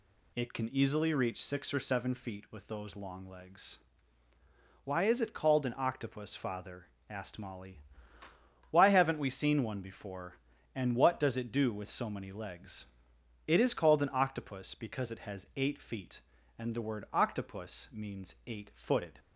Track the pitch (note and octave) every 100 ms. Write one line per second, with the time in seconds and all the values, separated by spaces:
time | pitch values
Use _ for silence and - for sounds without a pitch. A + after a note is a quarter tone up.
0 | _ _ _ - A#2+ - A#2 C3+ C#3 D3+
1 | D#3+ D3+ A#2+ A2 - C#3 - C#3 - B2+
2 | B2 B2 - G#2 - G#2+ - G#2+ G#2 G2+
3 | G2 F#2 F#2+ F#2 F#2 G2 - - _ _
4 | _ _ _ _ _ _ _ _ - D3
5 | G3+ A#3+ A#3+ - D#3 D3+ C3+ C3 C3 -
6 | A2 - G#2 - G#2+ F#2 F#2 F2+ - _
7 | _ G2+ F#2+ - G2+ F#2 F#2+ F2 - -
8 | - - - - _ _ _ D#3+ G3 G3
9 | D#3+ D#3 C#3 - D3 D3 A2+ G2+ F#2+ -
10 | G2+ F#2 F2+ - _ _ _ C#3 B2 A#2+
11 | D#3 F3 C#3+ A#2+ B2 B2+ C3+ G#2 G2+ -
12 | A2+ G#2 F#2+ G2+ G#2+ F2 G2 - - _
13 | _ _ _ _ - E3+ B3 - D#3 D3+
14 | C#3+ C3 C3 - - G2 F#2+ - A2 -
15 | B2 A2 - G2+ - - C#3 C#3+ - A2+
16 | F2 - _ _ _ - A#2 A#2 A2 G#2+
17 | - E3 G#3 - - G2+ F2+ - - G#2+
18 | G#2 G2 F#2 - - G#2+ G#2 - - C3
19 | F2 - _